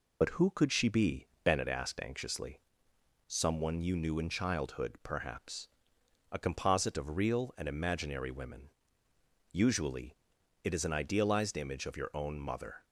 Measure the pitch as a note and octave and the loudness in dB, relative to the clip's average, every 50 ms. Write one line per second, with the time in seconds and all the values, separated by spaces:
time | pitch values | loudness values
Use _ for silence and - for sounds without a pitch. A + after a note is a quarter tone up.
0 | _ _ _ _ F#2+ - - - E3+ G3 _ - D#3 C3+ - - - A#2 G#2+ A2+ | _ _ _ _ 2 2 6 4 4 4 _ 4 2 4 4 2 2 4 6 6
1 | G#2+ E2+ C2+ C#2 - _ _ _ _ E2+ D#2+ C#2 B1+ B1 C2 B1+ C2 - - - | 4 4 2 -2 -10 _ _ _ _ 4 4 4 2 -2 -2 -2 -4 -4 -6 -6
2 | - A#1+ - - - - - - G1+ C#2 - - _ _ _ _ _ _ _ _ | -8 -8 -8 -8 -6 -6 -6 -6 -6 -10 -10 -16 _ _ _ _ _ _ _ _
3 | _ _ _ _ _ _ - - - E2 E2 D#2+ D#2 D#2+ D#2+ E2+ E2+ F2+ F#2 E2+ | _ _ _ _ _ _ -4 0 2 2 2 2 0 0 0 0 0 2 2 2
4 | D#2+ D#2+ D#2 D#2+ E2 E2+ - - F#2+ F2+ F2+ D#2 C2+ - - - B1 B1+ - - | 2 2 0 0 0 -2 -2 -2 -2 0 0 0 -2 -4 -4 -4 -4 -4 -6 -12
5 | _ - D2+ D2 - C2+ A#1 A#1+ _ - - - - _ _ _ _ _ _ _ | _ -6 -4 -4 -4 -6 -10 -10 _ -12 -12 -12 -12 _ _ _ _ _ _ _
6 | _ _ _ _ _ _ - G2 - F#2+ E2+ - - F#2+ F#2+ F#2+ - F#2 - D#2+ | _ _ _ _ _ _ -10 -2 -2 -2 -2 2 4 4 4 6 4 0 -2 -4
7 | C2+ D2 D2+ F2+ G2+ A2+ A#2 A#2+ B2+ B2+ - - D#2+ C#2+ C#2+ D2+ D#2+ F2 F2 E2 | -6 -2 0 0 2 2 2 0 -2 -4 -6 -6 -4 -4 -2 -2 0 -2 -2 -2
8 | D#2+ D2 C#2 C2 C2 C2 B1+ C2 B1+ B1 A#1+ - - C#2+ _ _ _ _ _ _ | -4 -6 -4 -4 -6 -6 -6 -8 -10 -10 -10 -14 -18 -20 _ _ _ _ _ _
9 | _ _ _ _ _ _ _ _ _ _ - E2+ G#2+ B2+ A2+ - D#2+ C#2+ B1+ B1+ | _ _ _ _ _ _ _ _ _ _ 2 4 4 4 4 2 -2 -2 -4 -6
10 | B1+ C#2+ - _ _ _ _ _ _ _ _ _ - F#2 E2+ E2+ E2+ F2 D#2 D2+ | -10 -10 -16 _ _ _ _ _ _ _ _ _ -4 -2 -2 0 -2 0 0 -2
11 | D2+ D2+ F#2+ G#2 G#2+ G#2 G#2 G#2 G#2+ G2+ - D2+ C#2+ C2+ C2+ C#2 - C#2+ - - | -2 0 2 2 4 4 2 2 0 0 -2 -4 -4 -4 -6 -6 -6 -8 -6 -6
12 | C2+ - - D2 D2 D2 D2+ D2 C#2 C2+ B1+ - - A1 - - _ _ | -6 -4 -4 -4 -4 -4 -4 -6 -6 -6 -6 -6 -8 -12 -12 -14 _ _